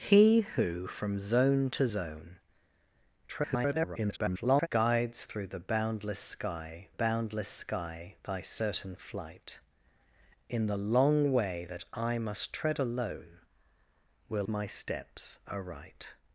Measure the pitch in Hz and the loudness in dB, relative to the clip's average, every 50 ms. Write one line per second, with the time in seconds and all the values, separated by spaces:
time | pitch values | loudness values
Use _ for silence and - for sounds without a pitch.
0 | - - 202 202 214 220 226 226 202 - - - 107 87 85 87 90 - - - | 6 8 10 10 10 10 8 6 4 2 2 2 2 2 0 -2 -4 -6 -6 -4
1 | 104 104 101 98 98 101 113 123 131 139 139 139 135 131 - - 139 120 104 101 | -2 -2 -2 -2 0 2 4 6 6 6 4 4 2 0 0 0 0 0 0 -2
2 | 87 80 78 78 82 87 92 - _ _ _ _ _ _ _ _ _ _ _ _ | -2 -4 -6 -10 -12 -16 -18 -20 _ _ _ _ _ _ _ _ _ _ _ _
3 | _ _ _ _ _ - - - 151 - - 127 127 143 143 - 110 87 87 - | _ _ _ _ _ -16 -4 -4 -2 0 0 0 0 0 0 0 -2 -2 -2 -2
4 | 107 104 - - 107 101 92 - - 120 135 147 165 - - 113 113 120 120 117 | -2 -2 0 0 0 0 0 0 2 4 4 4 2 2 2 2 4 4 4 2
5 | 120 117 117 - - - - 107 98 95 - 90 90 - 113 110 110 113 113 104 | 2 0 -4 -8 -10 -6 -6 -6 -6 -4 -6 -8 -4 -2 0 0 0 0 -2 -2
6 | 107 104 98 - - - - _ - 98 85 82 80 80 82 85 90 _ _ - | -4 -4 -4 -2 -4 -6 -4 _ -4 -4 -4 -4 -8 -10 -12 -14 -16 _ _ 0
7 | 117 113 113 117 117 107 107 107 107 - - - - - 110 95 85 82 82 82 | 0 0 2 0 -2 -2 -4 -6 -6 -6 -8 -10 -6 -4 -4 -4 -4 -4 -8 -10
8 | 85 95 - _ - - 98 95 - - - - 113 107 95 - - 95 90 - | -12 -14 -16 _ -8 -6 -6 -6 -4 -6 -2 -2 -2 -2 -2 -4 -6 -8 -10 -12
9 | - - - 101 82 78 82 - _ - - - _ _ _ _ _ _ _ _ | -12 -10 -8 -8 -8 -8 -12 -14 _ -16 -16 -16 _ _ _ _ _ _ _ _
10 | _ _ _ _ - _ - _ _ - 123 113 110 104 104 101 101 104 113 123 | _ _ _ _ -20 _ -20 _ _ -6 -2 -2 0 0 0 -2 0 2 4 4
11 | 135 147 151 151 147 143 131 123 104 95 90 87 87 85 87 85 - _ - 117 | 6 6 4 4 4 4 2 2 2 0 -2 -6 -6 -6 -8 -10 -10 _ -6 -4
12 | 117 120 120 117 113 107 104 - - - - - - 156 151 147 135 120 117 123 | -2 -2 -2 -2 -2 -4 -4 -4 -6 -6 -8 -4 -2 -2 0 0 -2 -2 -2 -2
13 | 120 95 80 - - - - - _ _ _ _ _ _ _ _ _ _ _ _ | -2 -4 -4 -8 -10 -16 -20 -20 _ _ _ _ _ _ _ _ _ _ _ _
14 | _ _ _ _ _ _ 110 104 98 98 107 104 104 98 - - - - 82 67 | _ _ _ _ _ _ -2 -2 -2 -2 -2 -2 -2 -2 -4 -6 -4 -4 -4 -6
15 | - _ _ - - - - - _ - - 101 92 90 80 71 78 - - - | -6 _ _ -10 -10 -10 -10 -12 _ -8 -8 -6 -6 -8 -10 -10 -12 -18 -16 -16
16 | - - - _ _ _ | -16 -16 -16 _ _ _